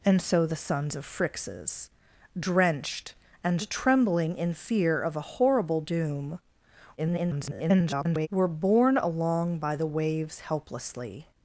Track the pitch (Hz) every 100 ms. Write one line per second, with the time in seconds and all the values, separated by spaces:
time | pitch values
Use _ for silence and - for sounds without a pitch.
0 | 196 190 - 175 165 160 - 143 147 143
1 | - - 175 - - 92 - - - _
2 | _ _ - 180 185 180 180 147 - -
3 | - - _ - 180 175 214 - 262 262
4 | 226 170 160 - 175 170 - 220 165 156
5 | 143 151 147 - 262 269 165 160 156 170
6 | 160 143 143 170 _ _ _ - - -
7 | 160 170 175 143 - - 160 190 165 139
8 | 160 156 156 190 185 156 190 226 254 269
9 | 175 165 165 165 170 170 151 151 160 151
10 | 156 156 156 - - 156 - 127 - -
11 | 120 104 160 _